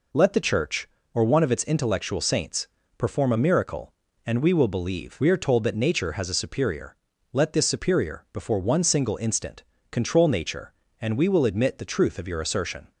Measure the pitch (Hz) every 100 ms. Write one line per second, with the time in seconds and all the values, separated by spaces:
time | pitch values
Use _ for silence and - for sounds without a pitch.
0 | _ 135 185 - - 92 76 - - _
1 | _ 117 113 156 151 120 - 156 117 92
2 | - 92 - 120 78 - - _ _ _
3 | 117 - 135 110 151 160 95 65 57 _
4 | _ _ - 120 156 175 117 92 90 90
5 | 60 - 147 185 - 120 104 104 139 170
6 | 85 90 92 87 - - 123 73 65 _
7 | _ _ _ 131 160 160 - - - 180
8 | 87 - _ 104 - 104 92 151 165 151
9 | 117 85 113 - 71 - _ _ _ -
10 | 113 165 170 101 76 69 - _ _ _
11 | 113 110 185 185 123 95 127 - 107 -
12 | 143 - 87 82 80 101 85 71 - _